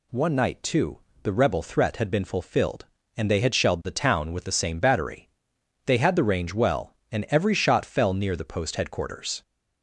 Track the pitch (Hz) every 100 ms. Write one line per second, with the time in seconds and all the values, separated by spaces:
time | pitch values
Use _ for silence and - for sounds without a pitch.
0 | _ 120 165 135 110 - - 165 82 -
1 | _ _ 107 98 139 85 - - 104 -
2 | 104 101 92 92 - 139 87 - - _
3 | _ - 104 104 123 - 117 87 92 -
4 | 139 90 78 87 92 - 85 82 127 117
5 | 65 - _ _ _ _ _ _ - 123
6 | 160 180 110 92 87 101 110 71 52 _
7 | _ 110 - 151 208 190 - 117 - -
8 | 104 95 101 85 80 - 80 - 90 -
9 | 69 - - - _ _ _ _